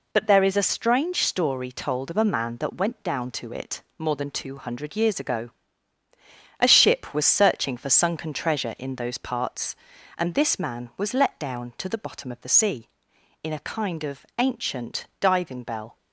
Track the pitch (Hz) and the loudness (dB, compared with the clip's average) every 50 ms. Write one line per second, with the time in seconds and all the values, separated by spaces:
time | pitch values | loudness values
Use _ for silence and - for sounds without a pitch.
0 | _ _ _ - 208 - 202 196 190 196 185 202 196 - - - - 233 240 262 | _ _ _ 0 4 6 6 6 6 6 4 2 0 0 -2 0 2 2 2 4
1 | 302 359 359 - - - - - 170 143 135 127 127 127 - - - 147 127 127 | 2 0 0 0 -2 -2 0 0 0 0 0 -2 -4 -6 -8 -4 -2 -2 0 -2
2 | 135 135 165 202 226 214 151 113 117 117 117 120 151 - - 147 190 233 - _ | -2 -2 0 2 2 4 2 2 0 -2 -2 -2 -4 -4 -2 0 -2 -2 -2 _
3 | _ 180 147 127 123 127 - - - 113 113 - - - - - _ _ _ _ | _ -2 -2 -2 -4 -4 -6 -8 -8 -8 -8 -8 -6 -8 -10 -12 _ _ _ _
4 | 156 160 151 143 143 143 - - - 135 135 139 - 120 120 120 147 151 - 214 | 0 0 0 0 -2 -4 -4 -6 -8 -8 -10 -8 -6 -6 -6 -6 -6 -6 -2 2
5 | 226 220 196 - 147 - 127 113 117 120 _ _ _ _ _ _ _ _ _ _ | 2 2 2 0 -2 -2 -2 -2 -4 -8 _ _ _ _ _ _ _ _ _ _
6 | _ _ _ _ _ - - - - - _ _ - 254 - - - 208 - - | _ _ _ _ _ -20 -20 -20 -20 -20 _ _ 4 4 6 6 6 4 4 2
7 | - - - 147 - - - - 202 190 - - - 143 123 - - 139 - - | -2 -4 -2 0 2 2 4 6 4 4 4 2 -4 -4 -4 -4 0 2 4 6
8 | - - 170 151 - 160 147 - - 165 156 139 - 117 - - - 131 131 123 | 6 4 2 -2 -4 -6 -6 -2 0 0 0 0 -2 -6 -6 -6 -6 -6 -4 -2
9 | 120 120 123 - - - 127 120 123 - _ - - - - _ - - - - | -4 -4 -4 -6 -6 -4 -2 -2 -2 -4 _ -8 -10 -10 -12 _ -20 -20 -20 -20
10 | - - - - 165 175 165 269 302 - - - 180 131 120 120 123 120 _ - | -20 -18 -4 -2 -2 0 2 2 2 2 0 -2 -2 -4 -4 -6 -8 -10 _ -6
11 | 202 - - 262 277 - _ _ 151 135 127 123 123 123 - - - 185 - - | -4 -2 2 2 2 2 _ _ -6 -4 -4 -4 -6 -8 -10 -8 -6 -6 -6 -4
12 | - 123 - - - 127 123 _ - - - - 220 208 151 120 113 _ _ _ | -6 -10 -10 -8 -8 -8 -10 _ -4 2 4 4 4 4 0 -2 -8 _ _ _
13 | _ _ _ _ _ _ _ _ - 156 156 143 _ - - 220 214 190 170 160 | _ _ _ _ _ _ _ _ -6 -4 -4 -4 _ -8 -4 -2 -2 -2 -2 -2
14 | 151 143 139 - - _ _ - 254 269 254 - - - - 127 120 - - - | -4 -4 -6 -6 -14 _ _ 0 0 0 0 -2 -6 -6 -4 -4 -6 -6 -8 -10
15 | - _ _ _ - 190 185 185 180 - 131 127 120 - 117 110 107 104 - _ | -10 _ _ _ 2 4 4 4 0 -4 -8 -8 -6 -6 -6 -6 -6 -10 -14 _
16 | _ _ | _ _